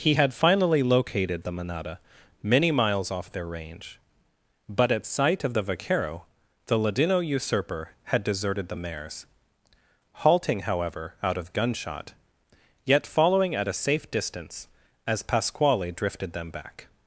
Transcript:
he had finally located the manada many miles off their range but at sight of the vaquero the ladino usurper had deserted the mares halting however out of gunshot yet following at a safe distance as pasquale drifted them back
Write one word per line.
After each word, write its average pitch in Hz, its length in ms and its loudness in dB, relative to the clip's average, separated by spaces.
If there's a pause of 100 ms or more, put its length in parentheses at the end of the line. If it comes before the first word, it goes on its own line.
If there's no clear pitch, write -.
he 151 140 4
had 139 200 4
finally 170 480 4
located 104 600 2
the 90 80 -4
manada 87 480 -6 (420)
many 139 300 4
miles 104 400 0
off 92 220 -6
their 87 160 -6
range 82 500 -12 (720)
but 120 240 4
at 110 120 -2
sight 156 380 0
of 123 120 -2
the 110 80 2
vaquero 92 640 -4 (420)
the 113 100 2
ladino 135 400 2
usurper 120 880 -2
had 117 180 0
deserted 98 460 -2
the 90 80 -8
mares 82 500 -10 (960)
halting 151 380 2
however 85 640 -4
out 90 120 0
of 85 160 -8
gunshot 107 640 -4 (680)
yet 139 240 4
following 180 480 4
at 101 100 -2
a 95 80 -2
safe 147 380 -2
distance - 560 -6 (360)
as 110 200 -2
pasquale 113 680 2
drifted 92 420 -4
them 82 200 -8
back - 340 -14 (220)